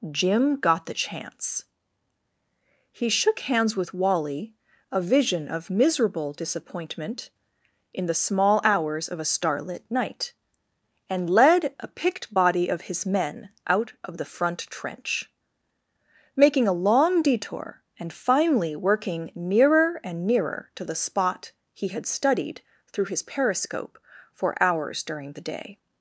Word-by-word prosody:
Jim 215 - +2
got 165 -6 +2
the - - -6
chance. - - -4 1.3
He 240 - -3
shook 415 - +3
hands 225 -4 +1
with 185 -2 -3
Wally, 185 0 -1 0.4
a 190 - 0
vision 180 - +2
of 165 +4 -6
miserable 210 - +2
disappointment, 165 - -7 0.6
in 185 - -4
the 165 - 0
small 200 +4 +3
hours 160 -6 +2
of 175 -3 -7
a 155 - -5
starlit 160 +2 -1
night, 485 - -2 0.8
and 180 -2 -2
led 280 - +6
a - - -9
picked 360 -9 -4
body 180 -2 +3
of 170 - -2
his 180 +1 -5
men 195 +2 -2 0.2
out 210 +6 +1
of 175 -1 -11
the - - -5
front 175 0 -3
trench: - - -5 1.0
making 280 -4 +6
a 180 -2 +1
long 280 - +5
detour 260 -9 -2 0.2
and 170 -1 -8
finally 250 - +2
working 185 -3 -1
nearer 285 - +4
and 175 0 -6
nearer 240 +2 0
to - - -8
the - - -6
spot 185 -2 -1 0.2
he 195 - -5
had 225 +5 -7
studied 275 -2 0 0.3
through 200 -2 -1
his 185 - -2
periscope 270 -2 -3 0.4
for - - -1
hours 165 -5 +1
during 145 -2 -9
the 150 - -14
day. 195 +7 -9
190 Hz, 135 wpm, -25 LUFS, 170-245 Hz, 1.3 s, led